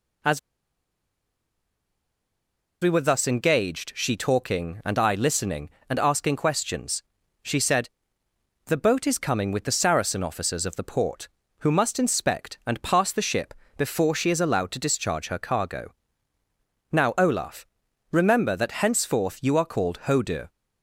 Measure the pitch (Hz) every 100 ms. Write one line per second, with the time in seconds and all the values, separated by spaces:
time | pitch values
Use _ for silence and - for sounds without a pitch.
0 | _ _ 147 151 _ _ _ _ _ _
1 | _ _ _ _ _ _ _ _ _ _
2 | _ _ _ _ _ _ _ _ 175 165
3 | 143 131 - 123 165 147 95 85 - -
4 | - 113 - 127 - 92 85 90 101 104
5 | 110 101 135 - 104 76 73 _ _ 127
6 | 143 147 156 139 160 139 - - - -
7 | _ _ _ _ - 143 - 131 117 _
8 | _ _ _ _ _ _ - 151 214 262
9 | 285 254 - 113 98 101 - - 185 156
10 | 98 98 87 - 87 87 92 - - -
11 | 90 - - _ _ _ 151 160 233 -
12 | 247 - - 98 - - - 117 - 180
13 | 196 - - 101 - - _ - 143 -
14 | 160 156 170 170 170 101 92 131 147 -
15 | 104 78 - 90 - 120 92 67 57 _
16 | _ _ _ _ _ _ _ _ _ 156
17 | 131 - 180 101 64 - - _ _ _
18 | _ 160 185 233 135 92 117 - 214 240
19 | - 127 92 - 127 151 165 - 90 87
20 | - 139 104 78 60 _ _ _